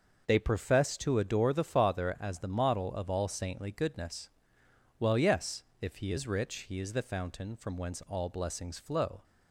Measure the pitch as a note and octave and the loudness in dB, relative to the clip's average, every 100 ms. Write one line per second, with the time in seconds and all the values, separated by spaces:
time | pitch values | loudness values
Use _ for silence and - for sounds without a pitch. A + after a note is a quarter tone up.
0 | _ _ - A2 - - - C3 C#3+ - | _ _ 4 4 4 -2 4 4 4 0
1 | - A#2+ G2 G#2+ A#2+ C#3+ D#3 C3+ G#2 F2+ | 2 2 2 2 4 2 2 4 4 4
2 | F2+ - G#2 E2+ F#2 G2+ C3 G#2+ F#2 G2+ | -2 -2 -6 -6 -4 2 2 2 -2 -4
3 | F#2 F#2+ G2+ - F#2+ - G2+ - D#3 - | -2 0 0 -2 -6 -6 -8 -4 -4 -4
4 | E2+ - - _ _ _ _ _ _ _ | -8 -8 -14 _ _ _ _ _ _ _
5 | A2+ A2+ F3 - - - _ _ F#2+ - | 2 4 4 2 -2 -10 _ _ -8 -6
6 | G2 E2+ C3+ G2 B2 - - F#2 F#2+ A#2+ | -4 -4 -2 -2 -2 -8 -8 -6 -4 -4
7 | - F#2+ F2+ - F#2+ A2+ G#2+ F2 F2+ - | -4 -6 -6 -8 -10 -8 -8 -6 -6 -8
8 | - F#2+ F2 F#2 F2 - F2+ - - D#3 | -8 -4 -4 -4 -6 -6 -8 -12 -6 -2
9 | A#2+ - _ _ _ | -2 -6 _ _ _